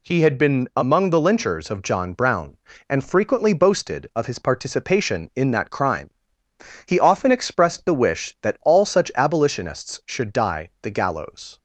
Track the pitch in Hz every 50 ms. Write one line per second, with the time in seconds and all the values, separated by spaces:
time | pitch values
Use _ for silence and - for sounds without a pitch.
0 | _ - 175 170 160 156 139 127 151 143 139 127 127 - _ - - 127 147 180
1 | 196 190 165 165 147 180 226 226 - 104 85 80 80 - 110 101 98 - 117 92
2 | 90 90 87 - 120 131 117 90 76 69 - _ _ _ - - _ _ 139 139
3 | 131 - - 185 208 - 269 233 202 220 196 139 175 196 208 - - - 82 71
4 | - - _ 117 117 - 120 - - 135 127 - - 131 - 131 - - 185 208
5 | - - 104 85 82 - _ 127 135 135 117 104 - - - - 143 135 107 73
6 | 71 - _ _ _ _ _ _ _ _ _ _ - - - - - - 180 180
7 | - 165 196 - - 262 254 247 - - - - 170 170 - - _ 190 165 131
8 | 120 87 82 - - - - _ - 107 - - _ 147 165 190 208 - - 185
9 | 165 - - 127 135 151 170 160 147 139 - - 90 80 73 - - - - -
10 | _ - - - 123 104 - 123 110 98 82 78 80 - _ _ - 113 - 113
11 | 101 92 80 80 - - _ - - - - _